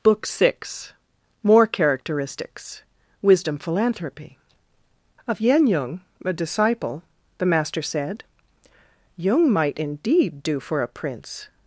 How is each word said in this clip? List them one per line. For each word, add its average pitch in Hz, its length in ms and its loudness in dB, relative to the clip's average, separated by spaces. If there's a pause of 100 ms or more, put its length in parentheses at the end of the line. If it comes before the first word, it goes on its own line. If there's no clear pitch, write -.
BOOK 214 220 4
six - 680 -2 (500)
More 214 240 6
Characteristics - 1120 -4 (400)
Wisdom 175 380 4
Philanthropy 175 800 -4 (880)
Of 233 120 -4
Yen 269 280 4
Yung, 156 340 0 (240)
a 180 80 -2
disciple, 170 720 -2 (340)
the 185 80 -2
Master 160 380 0
said, 156 400 -6 (920)
"Yung 247 340 2
might 156 260 2
indeed 151 640 -2
do 147 160 -2
for 147 240 -2
a 120 40 -2
prince!" - 640 -10 (160)